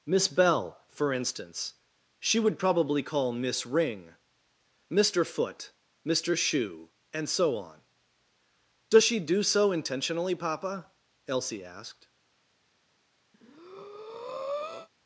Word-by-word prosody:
Miss 190 +1 +3
Bell, 180 -3 +2
for 145 -2 -2
instance, 120 -9 -4 0.4
she 225 - +3
would 220 -1 +2
probably 165 -7 +2
call 135 -3 -1
Miss 125 0 -2
Ring; 115 - -2 0.7
Mister 205 -1 +4
Foot, - - -5 0.3
Mister 165 +2 +1
Shoe, 85 - -1 0.2
and 155 -1 -4
so 470 -2 +2
on." - - -12 1.1
"Does 225 0 +9
she 225 0 +4
do 180 +6 +1
so 205 -1 +4
intentionally, 165 +4 -2
papa?" 170 +2 -5 0.4
Elsie 125 -8 -4
asked. 90 0 -16
165 Hz, 100 wpm, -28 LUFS, 130-185 Hz, 1.1 s, Does